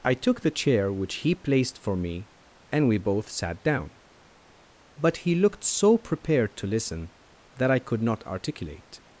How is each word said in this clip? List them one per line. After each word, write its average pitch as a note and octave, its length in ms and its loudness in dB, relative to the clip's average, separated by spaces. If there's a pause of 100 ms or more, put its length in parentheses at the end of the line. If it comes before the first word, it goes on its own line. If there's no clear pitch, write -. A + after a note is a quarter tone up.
I B2+ 100 4
took B3 280 0
the D#3 100 2
chair G2+ 400 2
which F#2+ 240 -4
he E3 200 0
placed C3 420 0
for G2+ 180 -2
me, F2+ 340 -4 (420)
and D3 160 2
we A2 100 4
both G2+ 320 -2
sat E2+ 340 -6
down: C3+ 280 -2 (1040)
but D#3+ 200 0
he F3 180 0
looked G3 280 2
so A3 340 4
prepared - 600 0
to G2 100 -6
listen, E2+ 440 -4 (460)
that B2+ 120 0
I C3 100 2
could A#2 220 -2
not A2+ 240 -2
articulate. - 760 -10 (180)